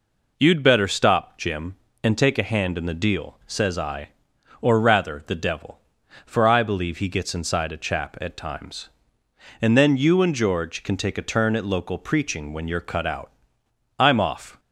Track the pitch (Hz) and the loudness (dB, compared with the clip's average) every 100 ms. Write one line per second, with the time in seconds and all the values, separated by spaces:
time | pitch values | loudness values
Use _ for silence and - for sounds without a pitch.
0 | _ _ _ _ 147 170 131 120 98 - | _ _ _ _ 4 6 4 4 2 2
1 | 113 87 - _ 85 76 85 95 _ _ | 2 2 -2 _ -8 -6 -10 -12 _ _
2 | 113 107 139 135 92 110 92 87 85 82 | -2 2 2 0 -2 -2 -2 -4 -6 -2
3 | 107 92 73 _ _ - 101 87 76 71 | -2 -2 -6 _ _ -4 -2 -2 -6 -8
4 | 73 _ _ _ _ - 127 113 113 104 | -12 _ _ _ _ -2 2 4 6 4
5 | 87 76 - 87 90 78 - - _ _ | 2 -12 -8 -4 -4 -4 -10 -20 _ _
6 | _ - _ 120 113 120 110 98 87 80 | _ -20 _ 2 6 6 2 -2 -4 -4
7 | 95 92 - 87 82 87 80 76 - 82 | -4 -2 -4 -6 -2 -2 -4 -8 -4 -4
8 | 71 - 87 - 80 - - - - _ | -6 -10 -12 -10 -10 -10 -12 -16 -18 _
9 | _ _ _ _ - - 113 120 147 135 | _ _ _ _ -20 -2 2 6 6 4
10 | 147 180 185 131 107 87 82 - - 95 | 4 4 2 2 0 0 -4 -8 -6 -4
11 | 101 95 87 113 110 110 98 90 87 90 | -2 -4 -4 0 0 0 -2 -4 -4 -10
12 | - 156 - 80 73 78 82 85 - 87 | -2 -4 -2 -8 -8 -8 -6 -6 -4 -4
13 | 82 71 - _ _ _ _ _ _ - | -4 -8 -12 _ _ _ _ _ _ 2
14 | 135 120 87 62 - - _ | 2 4 0 -4 -16 -20 _